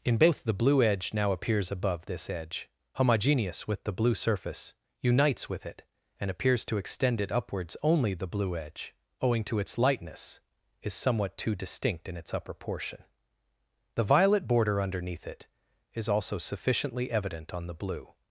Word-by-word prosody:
In 120 -2 +2
both 160 +3 +5
the 110 - +1
blue 130 +7 +4
edge 105 -5 +2
now 105 -2 +1
appears 100 -1 0
above; 90 -3 -3
this 90 -1 0
edge, 80 -1 -6 0.2
homogeneous 120 -4 +2
with 105 -1 -3
the 105 - -2
blue 115 +5 +2
surface, 105 -5 +1 0.3
unites 135 +3 +3
with - - -6
it, - - -11 0.4
and 100 -1 -2
appears 125 +6 +2
to 110 - -1
extend 120 +3 +1
it 100 -3 -3
upwards, 100 -8 -2
only 150 - +3
the 90 0 -7
blue 100 -4 -2
edge, 75 -2 -9 0.3
owing 120 -3 +2
to 110 0 -1
its 100 - +2
lightness, 120 - +1 0.4
is - - +3
somewhat 105 -7 +1
too 110 - 0
distinct 95 -1 -1
in 90 - -7
its 85 -1 -6
upper - - -5
portion; - - -7 0.9
the 115 - +1
violet 195 - +5
border 110 -5 +3
underneath 90 -3 -5
it - - -11 0.5
is 115 0 0
also 105 -1 +1
sufficiently 125 0 0
evident 95 -8 -3
on 85 -1 -6
the 85 - -8
blue. - - -7
105 Hz, 170 wpm, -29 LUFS, 95-120 Hz, 0.9 s, both